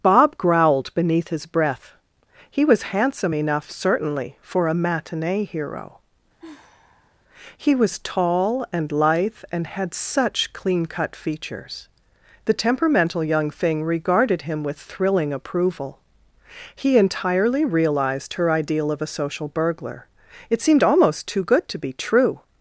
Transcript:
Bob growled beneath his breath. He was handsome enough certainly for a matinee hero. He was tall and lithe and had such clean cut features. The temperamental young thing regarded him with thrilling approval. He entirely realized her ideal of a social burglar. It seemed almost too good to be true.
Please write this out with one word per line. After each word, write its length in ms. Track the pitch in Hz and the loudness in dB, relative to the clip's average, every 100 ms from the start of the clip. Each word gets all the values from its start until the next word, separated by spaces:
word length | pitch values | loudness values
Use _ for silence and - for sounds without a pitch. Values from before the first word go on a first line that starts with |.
Bob 320 | 190 202 294 - | 6 6 4 2
growled 560 | 175 170 160 135 - | 2 4 4 4 0
beneath 360 | - 170 165 160 | -2 0 0 -2
his 160 | 160 | -8
breath. 480 | - 165 156 127 - _ _ _ _ _ - | -4 -2 0 -2 -12 _ _ _ _ _ -8
He 160 | - | 0
was 260 | 302 220 - | 4 4 2
handsome 440 | 196 262 - 175 | 0 0 0 -2
enough 360 | 151 151 147 - | -2 0 -2 -4
certainly 680 | - 185 226 147 147 127 - | -4 -2 0 -2 -4 -6 -12
for 260 | - 185 165 | -4 -2 0
a 80 | |
matinee 720 | 165 170 160 - 160 160 196 | 0 -2 -4 -6 -6 -2 -2
hero. 540 | 208 160 143 - - - _ _ _ _ 330 285 - _ _ _ _ _ _ - - - | -4 -6 -8 -10 -14 -20 _ _ _ _ -20 -20 -20 _ _ _ _ _ _ -20 -20 -2
He 160 | 294 | 0
was 260 | 262 220 - | 4 2 0
tall 680 | - - 175 175 196 254 - | -6 0 2 2 0 -2 -4
and 200 | 175 151 | -4 -2
lithe 400 | 147 151 165 208 - - | 2 2 2 0 -4 -8
and 140 | 175 165 | -6 -6
had 280 | 190 185 | -6 -6
such 580 | - - - 240 - - | -6 -4 -2 -2 -2 -6
clean 320 | - 190 180 165 | -4 -2 -2 -2
cut 300 | - 156 - | -4 -6 -6
features. 720 | - 156 - 107 - - - _ _ _ _ _ - | -8 -8 -10 -12 -12 -18 -18 _ _ _ _ _ -2
The 80 | |
temperamental 680 | 220 226 254 320 254 170 175 | 0 0 0 2 2 2 -2
young 260 | 156 156 151 | 0 0 -2
thing 340 | - 170 156 | -2 -2 0
regarded 580 | 160 170 165 185 247 175 | -2 -2 0 2 2 0
him 220 | 139 156 | -2 -4
with 140 | 147 147 | -4 -8
thrilling 540 | - - 190 196 147 | -14 -4 0 0 -2
approval. 680 | 139 - 180 180 175 139 - _ _ _ _ _ - - - | -6 -4 -2 -2 -2 -12 -12 _ _ _ _ _ -20 -20 -4
He 220 | 269 254 | 2 4
entirely 680 | 196 - 185 180 220 269 | 4 0 -2 0 2 0
realized 680 | 302 165 160 143 135 135 - | 0 2 2 2 -2 -4 -8
her 180 | - 170 | -2 0
ideal 400 | 160 151 156 151 | 0 0 -2 -2
of 100 | 151 | -4
a 40 | 156 | -6
social 420 | - 143 - 151 | -4 -6 -6 -6
burglar. 600 | - 165 165 123 127 - _ _ - - | -2 -2 -2 -10 -12 -18 _ _ -20 -6
It 100 | 226 | -2
seemed 240 | - 302 | 4 6
almost 440 | 214 330 196 151 - | 6 6 4 2 -6
too 160 | 196 | -4
good 240 | 180 277 - | 2 0 0
to 80 | 160 | -8
be 160 | 135 | -8
true. 480 | - - 226 247 139 _ _ | -8 0 2 2 -2 _ _